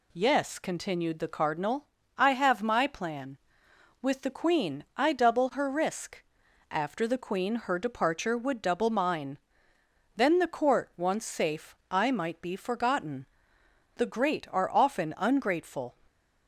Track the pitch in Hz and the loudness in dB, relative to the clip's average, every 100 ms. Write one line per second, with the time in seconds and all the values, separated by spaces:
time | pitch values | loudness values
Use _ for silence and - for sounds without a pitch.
0 | _ 170 220 277 - - - 170 - 175 | _ -2 2 2 0 -8 -6 -6 -4 -2
1 | 165 160 160 - 151 160 202 277 _ _ | -2 -4 -6 -2 -2 0 -2 -4 _ _
2 | _ - 269 254 277 208 220 220 285 - | _ 2 2 4 2 2 2 0 0 -4
3 | 170 147 131 139 _ _ _ _ _ _ | -8 -8 -10 -16 _ _ _ _ _ _
4 | 262 269 269 - 320 339 180 139 - - | -2 -2 -4 -2 2 2 0 -6 -10 -2
5 | 294 277 240 233 254 254 277 277 311 - | 0 4 4 4 0 -2 -2 0 -2 -4
6 | - - _ _ _ _ _ 160 147 - | -14 -18 _ _ _ _ _ -4 -2 -2
7 | 226 254 - 196 185 226 - 180 240 - | -2 -2 -2 -2 0 -2 -2 -2 -2 0
8 | 170 165 226 240 247 247 185 180 226 220 | 0 0 -2 -2 -2 -2 -2 2 2 2
9 | 180 165 139 147 _ _ _ _ _ _ | 0 0 -6 -12 _ _ _ _ _ _
10 | _ - 269 349 339 - 294 214 - - | _ 2 4 6 2 2 4 4 0 -4
11 | 180 208 - - 175 156 - - _ 185 | -2 -2 -6 -2 -2 -2 -12 -20 _ 0
12 | 233 240 165 - 175 185 - 240 240 - | 2 0 -4 -6 -8 -6 -6 -2 0 0
13 | 151 135 135 _ _ _ _ _ _ - | -4 -10 -12 _ _ _ _ _ _ -4
14 | 233 208 285 214 - 185 190 190 262 - | -4 0 0 0 -2 -2 2 4 4 2
15 | 156 - 196 277 220 170 - 143 120 _ | -6 0 2 2 2 -2 -4 -8 -8 _
16 | _ _ _ _ | _ _ _ _